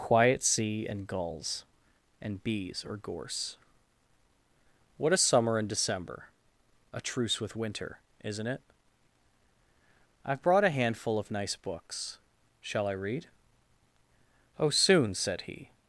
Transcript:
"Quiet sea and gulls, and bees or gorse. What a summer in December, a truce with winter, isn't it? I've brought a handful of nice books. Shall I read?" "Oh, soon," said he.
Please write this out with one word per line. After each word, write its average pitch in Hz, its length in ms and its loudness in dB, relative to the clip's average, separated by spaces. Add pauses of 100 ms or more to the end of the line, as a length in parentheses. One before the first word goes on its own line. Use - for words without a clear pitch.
"Quiet 120 420 6
sea 107 460 0
and 101 160 -6
gulls, 82 580 -6 (560)
and 101 240 -8
bees 104 460 -4
or 110 80 -6
gorse. - 600 -8 (1400)
What 151 160 4
a 185 40 4
summer 117 420 4
in 107 80 0
December, 98 560 -4 (680)
a 107 80 -8
truce - 400 -2
with 107 160 -6
winter, 110 440 -6 (240)
isn't 107 240 -6
it? 127 140 -6 (1600)
I've 135 160 -2
brought 185 220 6
a 190 80 4
handful 117 500 0
of 101 100 -6
nice 101 280 -4
books. - 600 -10 (440)
Shall 104 260 -2
I 98 60 0
read?" 101 320 -4 (1300)
"Oh, 151 120 2
soon," 143 440 4
said - 280 -4
he. - 280 -14 (180)